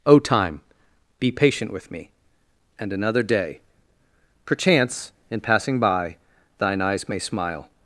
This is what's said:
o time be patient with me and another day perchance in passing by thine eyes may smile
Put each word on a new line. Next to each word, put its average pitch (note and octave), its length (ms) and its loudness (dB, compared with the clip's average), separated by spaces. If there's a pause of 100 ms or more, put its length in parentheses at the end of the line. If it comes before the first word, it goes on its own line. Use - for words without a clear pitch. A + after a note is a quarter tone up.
o D3 140 8
time G2 440 0 (580)
be B2+ 120 0
patient B2 400 0
with F#2+ 200 -12
me E2+ 180 -14 (720)
and G2+ 120 -8
another G#2+ 300 0
day G2+ 400 -2 (840)
perchance C#3+ 640 0 (180)
in A2 120 -6
passing A2+ 380 0
by F#2 380 0 (400)
thine G2 240 -2
eyes G2 260 -2
may G2 120 -6
smile F2 520 -8 (140)